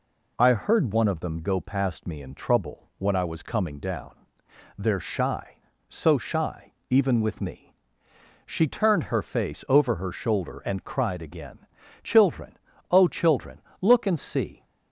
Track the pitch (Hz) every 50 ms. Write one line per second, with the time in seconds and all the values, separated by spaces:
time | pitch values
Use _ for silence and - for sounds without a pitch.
0 | _ _ _ _ _ _ _ - 123 127 120 104 - - 233 226 151 104 95 113
1 | 113 104 92 78 - 85 80 82 82 98 95 95 - - - 98 98 95 92 -
2 | _ 165 - - 139 131 131 - - - 123 120 85 76 - - _ _ _ _
3 | 98 101 95 92 90 85 82 85 - - - 110 95 78 73 73 - 95 90 73
4 | - - - _ _ _ _ _ _ _ - - - - _ - 98 113 101 90
5 | - - - - 127 135 117 - - - - _ _ _ _ _ _ _ - -
6 | - 165 151 123 - - - 160 156 101 - - - - _ _ _ _ 123 135
7 | 127 135 123 113 107 110 - - 98 87 67 - _ _ _ _ _ _ _ _
8 | _ _ _ _ - - _ _ _ - - - 165 - - - 214 220 208 180
9 | 120 - 120 107 - - - 123 104 80 78 - - - 127 147 139 131 107 80
10 | 92 92 82 - - 117 107 101 87 71 65 71 - - 98 95 _ - - -
11 | 123 104 90 87 80 78 - 82 73 67 - - - _ _ _ - - - -
12 | _ - - 226 208 170 - - 65 - _ _ _ _ _ _ _ _ 175 190
13 | 185 170 - - - 165 147 110 - 71 65 - _ _ _ _ - 202 247 233
14 | - 202 175 147 - - - 143 104 90 - _ _ _ _ _ _ _